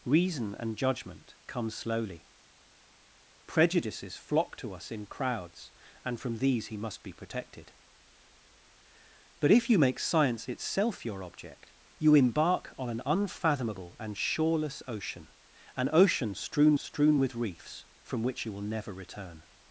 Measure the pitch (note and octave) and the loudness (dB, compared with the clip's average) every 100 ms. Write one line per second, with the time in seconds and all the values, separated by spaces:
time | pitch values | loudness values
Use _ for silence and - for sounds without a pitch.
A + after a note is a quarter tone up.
0 | - D#3 F3+ D3+ G#2 G#2 A2+ G#2+ C3 C3 | 4 4 4 -2 -4 -4 -6 -2 -2 -2
1 | F#2+ E2+ - - - B2+ A2+ - A2+ A2+ | -8 -14 -18 -20 -10 -4 -4 -4 -2 -2
2 | G#2+ E2+ - - _ _ _ _ - _ | -2 -8 -16 -20 _ _ _ _ -20 _
3 | _ _ _ _ - - E3 F3+ A2 - | _ _ _ _ -2 2 4 4 -2 -8
4 | F#2 - - D3+ - - A#2 F#2 - A2 | -12 -14 0 0 0 -6 -10 -10 -10 -10
5 | G#2 - C3 A2+ F2 - - - - - | -10 -4 -2 -2 -8 -14 -20 -20 -20 -10
6 | B2+ A#2+ B2+ A2+ C3+ A#2+ A2 G#2+ A2 - | -6 -4 -4 0 2 0 -2 -6 -6 -8
7 | G2 - G2+ B2 - - D#2+ - _ _ | -14 -14 -10 -10 -10 -18 -20 -20 _ _
8 | - _ - _ _ _ _ _ _ - | -20 _ -20 _ _ _ _ _ _ -20
9 | - - - _ D3 A#3 - G#3 C3 B2+ | -20 -20 -20 _ 6 6 6 4 4 2
10 | - E3 C#3 A#2 - A#2+ - - A3+ - | -2 2 2 0 -6 -8 -4 -2 -2 -2
11 | A#2 G2 F2+ - D#2+ C#2+ - _ _ - | -6 -6 -8 -12 -16 -16 -20 _ _ 2
12 | D3+ D3 B2 D3 E3 F3+ - - B2 A2+ | 6 8 8 4 2 2 -2 -6 -4 -4
13 | C3 F3+ G3+ - E3 C#3 A#2 F#2+ F2 - | 0 0 0 0 0 2 -2 -4 -10 -10
14 | A2 G#2 - - D#3+ D#3+ D3+ - - A2 | -8 -4 -4 0 2 2 -2 -6 -8 -8
15 | - - D#2 _ _ - - - C3 D#3+ | -8 -10 -16 _ _ -20 -12 -4 2 6
16 | F#3 - A#2 G2 - - D3+ D3 - - | 6 4 -4 -4 -4 4 4 4 -2 2
17 | D3+ D3 C3+ A#2 A2+ E2+ - - - - | 4 4 2 0 -4 -6 -14 -18 -18 -20
18 | - A#2 A#2 B2+ A2+ G2+ G#2 A2 G#2+ F#2 | -6 -2 -2 -2 -6 -6 -4 -4 -6 -10
19 | F#2 - F#2 E2 - - - | -10 -10 -12 -12 -18 -20 -20